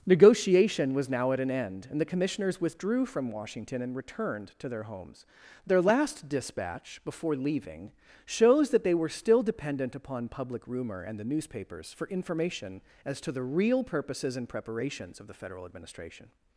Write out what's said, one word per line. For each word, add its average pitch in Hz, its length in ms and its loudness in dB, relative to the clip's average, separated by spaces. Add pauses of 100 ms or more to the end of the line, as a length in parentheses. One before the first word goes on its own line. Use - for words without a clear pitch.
Negotiation 185 880 8
was 139 140 -2
now 127 220 0
at 131 80 0
an 131 120 -2
end, 104 400 -4
and 151 100 -2
the 160 60 0
Commissioners 185 520 -2
withdrew 208 460 -2
from 135 260 -4
Washington 107 520 -8
and 123 120 -6
returned 131 640 -6
to - 100 -10
their 113 160 -6
homes. 98 440 -14 (400)
Their 185 140 6
last 220 460 2
dispatch, 110 800 -6
before 156 300 -2
leaving, 120 560 -4 (340)
shows 262 460 6
that - 140 4
they 180 100 4
were 160 160 0
still 226 320 4
dependent 143 520 -4
upon 123 360 -8
public 123 360 -8
rumor 120 360 -6
and 104 180 -8
the 104 60 -8
newspapers 113 640 -6
for - 200 -10
information 165 680 -6 (240)
as 139 180 -8
to 160 100 -6
the 131 100 -4
real 202 400 2
purposes 139 540 -6
and 123 120 -8
preparations 113 720 -8
of 104 80 -18
the 101 80 -18
Federal 92 320 -14
Administration. 87 600 -16 (300)